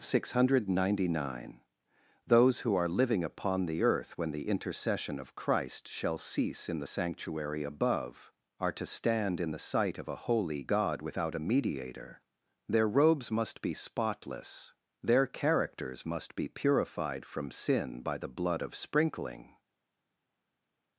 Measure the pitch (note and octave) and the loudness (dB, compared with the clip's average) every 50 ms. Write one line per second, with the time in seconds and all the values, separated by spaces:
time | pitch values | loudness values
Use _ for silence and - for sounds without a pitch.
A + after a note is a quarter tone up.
0 | - - - B2 - - - B2 B2+ B2 C3+ B2+ G#2+ F#2+ F#2 F#2 F#2 G2 G#2 F#2 | -2 2 0 0 0 2 2 4 4 6 4 2 4 2 2 2 4 2 2 2
1 | F#2 F2 E2 D#2 C#2+ C2+ B1+ B1 A1+ A1+ A1+ - _ _ _ _ _ _ _ _ | 2 2 2 0 0 -2 -4 -6 -10 -12 -14 -16 _ _ _ _ _ _ _ _
2 | _ _ _ _ _ - A#2 A#2 B2 C3 A#2+ - - A#2 G2+ F2+ F2 E2+ F2 G#2 | _ _ _ _ _ 6 8 8 8 6 4 2 0 2 2 4 2 2 2 2
3 | C3 A#2 A#2 F#2 E2+ D2+ _ - - G2 F#2+ F#2+ F#2 D#2+ D#2+ E2 A2 A#2+ F#2 C#2 | 2 2 2 2 0 -2 _ -2 -2 0 0 2 0 0 0 2 4 4 2 2
4 | - - - - E2+ D#2+ D2 D2+ - G2+ G#2 F2 - F#2+ E2+ - - A#2 G#2 G2 | -2 -8 -6 -4 -2 -2 -2 -2 0 0 0 0 0 -4 -6 -2 -2 -2 -2 -2
5 | - - D2+ C#2 C2+ - _ - - - C3 F2+ C#2 C2+ - - _ - - - | -2 -6 -6 -6 -8 -10 _ -6 0 0 2 2 0 -4 -10 -14 _ -12 -8 -2
6 | - F2 E2 D#2 - - - - B2 F2+ - - - - F2 D2+ C#2+ - - - | 0 0 0 -2 -4 -4 -2 0 0 0 -2 -4 -4 -4 -4 -4 -4 -4 -2 -2
7 | F2+ F2 E2 - - - D#2+ D#2 D2+ D2+ D2+ D#2 D2 C#2+ D2 E2 A#2+ B2+ A2 D2+ | -2 -2 -2 -4 -6 -6 -4 -4 -2 -2 -2 -2 -4 -4 -2 0 2 2 2 0
8 | B1+ B1 A#1+ - - - _ _ _ _ _ _ F#2 F2+ F2 - F2 - - - | -2 -4 -10 -14 -20 -20 _ _ _ _ _ _ -2 -2 -2 -2 -6 -4 -4 0
9 | - A#2 A2+ A2 G#2+ G2 F2+ E2+ F2 D#2 D2+ D2+ - - - A#2+ G#2 F#2+ E2 - | 0 2 2 2 2 0 0 0 -2 -2 -2 -4 -4 0 0 2 2 0 -2 -4
10 | C#2 - D2 - - - A#2+ A2+ G2 D#2 D2+ C#2+ C2 - G2+ G#2+ G#2 E2+ D2+ - | -6 -6 -8 -6 0 0 2 2 2 0 -2 -4 0 0 2 2 2 0 0 -2
11 | D#2 D#2 - F#2+ E2+ D#2+ D2 D#2+ D#2 F#2 A#2 C#3 B2+ G2 D2 C2+ C2 B1+ A#1+ B1 | -4 -6 -2 -2 -2 -2 -2 -2 0 2 2 2 2 0 -2 -2 -6 -8 -8 -10
12 | A#1+ C2 B1+ - _ _ _ _ _ _ _ _ _ - G2+ A2 A2 G#2+ G#2 C3+ | -12 -14 -16 -20 _ _ _ _ _ _ _ _ _ 0 2 4 4 4 4 6
13 | D3 D#3+ E3 C#3+ A#2+ - A2 A2 A2+ - - - - F#2+ D#2+ - - - _ - | 6 6 4 2 0 -2 0 0 0 -2 -4 -4 -4 -4 -2 -4 -8 -6 _ 0
14 | A2+ A2 G#2 _ - - B1+ A#1+ - - - - - - _ _ _ _ _ _ | 0 0 -2 _ -6 -8 -8 -8 -8 -10 -12 -12 -12 -14 _ _ _ _ _ _
15 | - G2 A#2 C3 C3+ - - - - D3+ E3 C3 E2 - - - C#2+ B1+ C2 - | 2 4 4 4 4 2 -2 0 2 2 2 2 0 -2 -4 -8 -8 -6 -6 -6
16 | - E2 E2+ D#2+ - - - - D#2 - _ - - C#3 C#3+ B2 F2 - - - | -4 -4 -4 -4 -4 -6 -4 -4 -4 -4 _ 0 2 2 4 4 0 0 -4 -4
17 | D#2+ D2 C2+ C#2 - - - D#2+ D2 C#2 - - - - C3+ A2+ D2+ C2 A#1+ B1 | -4 -4 -4 -6 -10 -8 -6 -6 -6 -6 -6 -4 0 0 0 0 0 -2 -6 -6
18 | C#2 D#2 D2 C#2+ - C#2 B1+ - F2+ F2 F2 C2 C#2 C#2 - - - - - D3 | -4 -4 -4 -2 -6 -8 -4 -2 0 0 0 0 -4 -6 -6 -10 -10 -2 0 2
19 | D#3+ D#3+ - - D2 B1+ A#1+ A#1 A#1 - - _ _ _ _ _ _ _ _ _ | 2 2 0 -4 -6 -6 -6 -10 -14 -18 -20 _ _ _ _ _ _ _ _ _
20 | _ _ _ _ _ _ _ _ _ _ _ _ _ _ _ _ _ _ _ | _ _ _ _ _ _ _ _ _ _ _ _ _ _ _ _ _ _ _